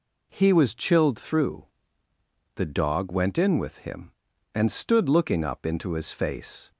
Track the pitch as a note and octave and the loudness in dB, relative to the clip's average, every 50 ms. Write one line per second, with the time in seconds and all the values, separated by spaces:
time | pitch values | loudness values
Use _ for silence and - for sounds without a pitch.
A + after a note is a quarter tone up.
0 | _ _ _ _ _ _ - - F#3+ G3 F#3 E3+ C#3+ A2+ - - - - F3 E3 | _ _ _ _ _ _ -2 2 4 6 6 6 4 2 0 -8 0 2 4 4
1 | D#3 D3 A#2 - - - - D#3+ C#3 F2 D#2 E2 - _ _ _ _ _ _ _ | 4 4 0 -2 -8 -2 0 0 0 0 -4 -8 -18 _ _ _ _ _ _ _
2 | _ _ _ _ _ _ _ _ _ _ _ - F#2 D2+ C#2 - D#2 D2+ D2 E2+ | _ _ _ _ _ _ _ _ _ _ _ -4 -4 -2 0 -2 0 0 0 -2
3 | G2 F2+ E2+ F#2 F#2 F#2+ F#2 - F#3 G3+ F3+ A2+ D#2 C2 - - - - - E2+ | -4 -4 -2 -2 -2 0 0 0 0 2 2 0 -2 -4 -8 -12 -12 -12 -12 -12
4 | F2+ - _ _ _ _ _ _ _ _ _ G#2+ G#2+ A2 - - - - A3+ A#3 | -14 -20 _ _ _ _ _ _ _ _ _ 0 0 0 0 -4 -2 0 2 2
5 | F#3 C3+ D3 E3+ E3 - G2 E2+ D#2+ C#2+ B1 _ - D#2+ E2 D#2+ - F#2+ E2 D#2+ | 2 4 2 2 2 0 -2 -2 -2 -4 -6 _ -4 -4 -4 -2 -4 -4 -4 -4
6 | D#2 - - - F#2 D2+ C#2 A#1+ - - - - - _ _ | -6 -8 -6 -4 -4 -4 -4 -8 -12 -14 -16 -18 -18 _ _